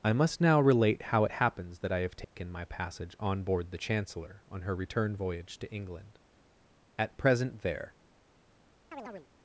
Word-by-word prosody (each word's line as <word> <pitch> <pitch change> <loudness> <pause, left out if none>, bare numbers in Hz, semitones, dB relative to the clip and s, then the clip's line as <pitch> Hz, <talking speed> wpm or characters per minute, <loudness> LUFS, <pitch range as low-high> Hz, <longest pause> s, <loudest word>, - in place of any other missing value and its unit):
I 110 0 +4
must 150 +6 +2
now 160 -3 +8
relate 120 -6 +5
how 110 -2 +5
it 105 - +2
happens 90 -8 -1
that 95 -2 -4
I 90 - +1
have 90 +1 -4
taken 90 -2 -12
my 85 0 -8
passage 85 -1 -8
on 95 -2 -2
board 90 -1 -2
the 85 - -8
Chancellor 100 -2 -4
on 95 -1 -10
her 95 0 -3
return 100 +3 -2
voyage 90 -2 -6
to 110 - -10
England. 100 +1 -11 0.8
At 110 0 -2
present 125 -4 +2
there - - -5
100 Hz, 165 wpm, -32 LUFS, 90-110 Hz, 0.8 s, now